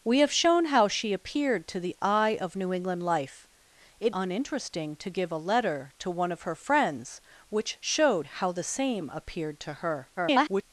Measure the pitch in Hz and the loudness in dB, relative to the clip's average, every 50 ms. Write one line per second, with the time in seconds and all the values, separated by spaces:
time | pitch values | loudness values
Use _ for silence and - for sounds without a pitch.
0 | _ 226 240 269 294 277 - - - 339 339 349 339 302 277 247 208 196 - - | _ 4 6 6 6 4 4 4 6 6 6 6 4 4 4 4 4 4 2 -2
1 | - 214 196 185 _ - - 294 294 277 233 180 160 - - 185 175 180 - _ | -2 -2 -2 -2 _ -4 -2 0 0 2 0 0 -2 -6 -8 -4 -4 -4 -4 _
2 | - 196 208 214 214 220 220 - 190 170 - 190 190 180 185 180 180 185 180 175 | 0 2 2 4 2 2 0 0 -4 -6 -4 -4 -2 -2 -2 -2 -2 -4 -4 -2
3 | 175 175 170 156 139 135 - - - _ _ _ _ _ _ _ - - _ _ | 0 0 0 0 0 -4 -10 -20 -20 _ _ _ _ _ _ _ -20 -20 _ _
4 | 196 240 208 185 190 185 175 214 285 - 311 254 - - - 175 156 151 151 - | -2 0 0 0 -2 -2 -2 -4 -2 -4 -4 -6 -6 -6 -6 -6 -6 -6 -8 -8
5 | - 196 170 190 185 170 170 156 160 180 214 247 220 185 151 139 135 139 _ _ | -10 -6 -2 -2 -2 -2 -2 -6 -2 0 0 2 2 0 -2 -4 -8 -12 _ _
6 | - 185 175 175 175 175 170 - - 185 160 - - - 285 302 254 180 147 127 | -8 -6 -2 -2 -2 -2 -2 -6 -6 -8 -8 -6 -2 0 2 2 2 2 -2 -6
7 | 135 - - - _ - - - - _ 208 214 - - - _ - - - - | -10 -14 -16 -18 _ -20 -20 -20 -14 _ -4 -2 -2 -2 -8 _ -6 -4 2 4
8 | 311 285 214 165 143 139 - - 202 180 175 180 160 - - - 269 269 240 196 | 4 4 4 2 -2 -4 -6 -2 -2 -2 -2 -2 -4 -4 -2 -2 -2 0 0 -2
9 | 160 123 - 156 - - - 180 156 151 151 - - 160 143 - - 170 156 139 | -4 -6 -8 -10 -10 -8 -6 -4 -4 -4 -6 -8 -10 -10 -10 -4 -2 -2 -2 -2
10 | 127 - _ 190 180 165 285 254 294 - 190 196 - _ | -6 -10 _ -2 0 4 4 4 4 4 0 -2 -2 _